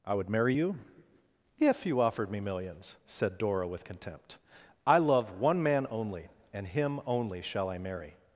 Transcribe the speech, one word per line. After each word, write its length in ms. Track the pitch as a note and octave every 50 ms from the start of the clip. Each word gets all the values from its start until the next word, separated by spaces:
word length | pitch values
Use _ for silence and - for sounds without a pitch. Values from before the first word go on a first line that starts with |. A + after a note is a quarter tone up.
| _
"I 80 | F#2+ G#2
would 160 | G2+ F#2+ F#2
marry 260 | G#2+ A2 A#2 B2+
you 240 | B2+ D3 E3 F#3 G3+ B2+ - - - - - _ _ _ _ _ _ _ _ _ _ -
if 280 | D#4 D4 B3 - -
you 140 | F#3+ C#3+ B2
offered 300 | A#2+ A2+ - - G#2+ F#2
me 80 | G#2 G#2
millions!" 560 | G2+ G2+ F#2+ F#2 F#2 F#2 E2+ D#2+ G2+ - - _ _
said 340 | - - - A2+ G2+ F#2 F#2
Dora 280 | A2 G#2 G2 F#2+ F2+
with 180 | F2 F2+ E2+ -
contempt. 540 | - F2 - - - D#2+ C#2+ _ - - - _ _ - - - - _ _ _
"I 140 | - D3+ F3
love 400 | E3 D3 C3+ B2+ A#2 G#2 F#2 F#2
one 240 | A#2 D3+ F3 F3+ D#3+
man 240 | D3 C#3+ C#3 C3+ -
only, 380 | A2+ A2 A2 G#2 F#2+ E2+ D#2+ - - _ _ _ -
and 140 | G2+ G2
him 340 | F2+ F2 D3 D3 C#3+ C#3+ C#3 -
only 340 | B2+ B2 A#2+ A#2+ G#2+ F#2 F2+
shall 280 | F2+ - - G#2 F#2+ F#2
I 100 | F#2 F2+
marry." 380 | F#2 F#2+ F#2+ F2+ F2 - - _ _ _ _